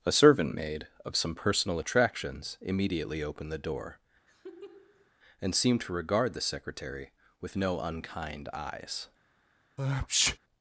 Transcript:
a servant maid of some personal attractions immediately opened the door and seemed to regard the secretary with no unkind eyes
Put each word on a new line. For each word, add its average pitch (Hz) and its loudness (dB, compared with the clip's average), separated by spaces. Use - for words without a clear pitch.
a 87 2
servant 117 8
maid 78 -6
of - -8
some 82 0
personal 85 0
attractions 78 0
immediately 92 -2
opened 76 -6
the 80 -4
door 71 -6
and 95 -2
seemed 123 4
to - -8
regard 95 0
the 69 -8
secretary 69 -8
with 90 -8
no 92 0
unkind 78 -6
eyes - -10